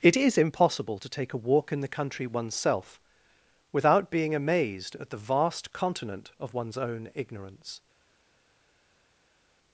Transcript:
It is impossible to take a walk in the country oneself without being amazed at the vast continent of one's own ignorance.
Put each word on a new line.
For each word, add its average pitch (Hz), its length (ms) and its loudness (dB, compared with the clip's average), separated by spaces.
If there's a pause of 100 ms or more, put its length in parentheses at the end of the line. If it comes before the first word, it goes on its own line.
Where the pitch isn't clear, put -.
It 170 160 8
is 262 200 4
impossible 156 600 2
to 113 140 -12
take 135 240 -6
a 131 40 -6
walk 131 360 2
in 143 80 -2
the 139 80 -4
country 139 360 -6
oneself 117 760 -2 (720)
without 156 360 4
being 160 240 0
amazed 143 680 -2
at - 100 -12
the 120 80 -8
vast 131 560 0
continent 113 680 -4
of 131 140 -8
one's 117 240 -6
own 117 380 -6
ignorance. 101 680 -10 (1900)